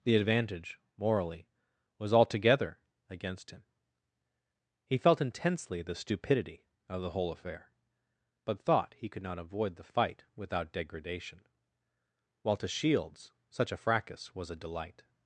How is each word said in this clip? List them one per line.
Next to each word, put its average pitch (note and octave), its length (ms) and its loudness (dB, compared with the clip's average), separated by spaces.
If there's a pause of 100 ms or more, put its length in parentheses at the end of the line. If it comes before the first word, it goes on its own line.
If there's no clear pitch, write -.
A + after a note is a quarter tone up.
The A#2 120 4
advantage G#2 640 0 (180)
morally F#2+ 500 0 (520)
was G#2+ 140 0
altogether A2+ 680 6 (300)
against F#2 420 -8
him. - 120 -18 (1200)
He B2+ 120 0
felt E3 220 6
intensely C3 640 -4
the E2+ 120 -8
stupidity G2 720 -2 (220)
of F#2 140 -6
the F2+ 80 -4
whole F2 220 -2
affair, - 400 -12 (760)
but G#2+ 160 -4
thought - 360 0
he - 120 -10
could G#2 120 -10
not F2+ 160 -6
avoid F#2 380 -4
the - 80 -20
fight - 400 -2 (120)
without F2+ 360 -6
degradation; E2+ 680 -8 (1000)
while G#2+ 140 2
to - 120 -8
Shields F#2 640 -2 (180)
such - 220 -2
a F2 40 -6
fracas - 640 -2
was F2 160 -8
a E2+ 40 -6
delight. E2 480 -10 (240)